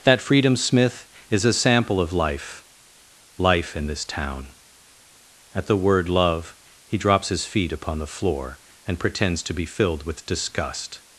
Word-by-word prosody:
"That 130 -1 +7
Freedom 135 -2 +5
Smith 125 0 +2 0.2
is 105 0 +1
a 120 - +5
sample 120 -5 +4
of 90 0 -2
life 80 -5 -3 0.7
life 90 -4 +2
in 75 -2 -5
this 75 -1 -5
town. 70 -1 -7 1.1
At - - -4
the 105 -3 +4
word 95 -2 +3
love 85 -3 +1 0.3
he - - -3
drops 100 -1 +3
his - - -2
feet - - -1
upon 80 -2 -6
the 75 - -7
floor 65 -2 -4 0.3
and - - -4
pretends 85 -1 -1
to - - -5
be 85 - -4
filled 75 -1 -1
with 80 -2 -9
disgust. - - -4
90 Hz, 160 wpm, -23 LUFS, 80-105 Hz, 1.1 s, That